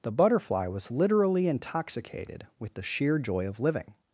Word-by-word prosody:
The 115 - -4
butterfly 110 - +3
was 95 +4 -7
literally 185 - +3
intoxicated 145 -4 -5
with 110 -1 -11
the 95 - -10
sheer 145 +9 +1
joy 95 -9 -2
of 100 +3 -8
living. 150 -8 -1
130 Hz, 160 wpm, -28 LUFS, -, -, butterfly